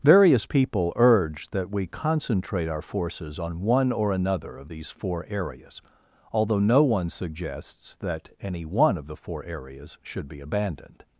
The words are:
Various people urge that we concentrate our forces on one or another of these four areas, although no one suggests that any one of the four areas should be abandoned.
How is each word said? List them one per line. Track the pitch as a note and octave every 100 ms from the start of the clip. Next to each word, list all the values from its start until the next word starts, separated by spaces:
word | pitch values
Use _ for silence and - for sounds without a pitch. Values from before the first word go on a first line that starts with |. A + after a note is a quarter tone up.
Various | C#3 F#3+ F#3+ B2
people | - C#3 C3 G#2 F2
urge | - B2 A2 D#2+ D#2 -
that | G2 F#2
we | G2+ F#2
concentrate | - D3+ D#3+ - G2+ - F#2+ E2
our | D#2
forces | - G2+ E2+ - D#2 D#2
on | E2+ E2+
one | G2+ B2 C3
or | A2 G#2
another | F#2+ F#2 F#2 E2+ -
of | C#2+
these | D#2+ D#2
four | - G2 E2+ E2+
areas, | G2+ D#2+ C2 - - _ _ _ _ _
although | A2+ G#2+ G#2
no | G2+ B2+
one | D3 G#2 F2
suggests | - F2+ D#2+ D#2+ C#2 - - - -
that | F#2+ E2+ - _
any | G2 F2 D#2+
one | G2+ D3+ F2+
of | D2
the | D#2
four | - D#2 E2
areas | D#2+ C2 C2+ D2+ -
should | - F#2+ C#2+
be | D2
abandoned. | D2 G#2 G2+ D#2 - - -